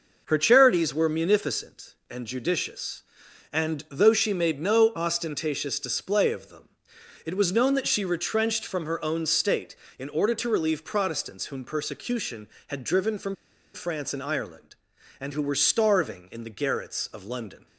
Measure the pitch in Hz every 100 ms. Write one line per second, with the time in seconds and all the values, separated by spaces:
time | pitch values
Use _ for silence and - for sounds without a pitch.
0 | _ _ - 156 - 254 262 180 160 139
1 | 160 160 165 202 143 - - - - _
2 | _ 123 110 127 120 170 - - - -
3 | _ - - - - 151 160 151 - 139
4 | 214 220 214 185 170 143 175 226 220 226
5 | 170 - 160 143 156 143 143 - - -
6 | - 208 170 104 - 85 - _ _ -
7 | - - - 185 180 202 262 277 269 -
8 | 190 170 - 220 226 220 - 180 160 165
9 | 156 165 160 - 208 147 92 - - -
10 | 139 151 208 240 240 208 160 151 - 208
11 | 190 151 - 98 - 135 123 156 - -
12 | - 240 - 110 107 - - 139 117 185
13 | 196 214 196 196 _ _ _ - 175 156
14 | 139 135 135 147 101 80 _ - _ _
15 | - - 139 139 143 139 - - 220 196
16 | 127 95 90 117 113 101 139 120 90 -
17 | - 107 98 123 107 78 -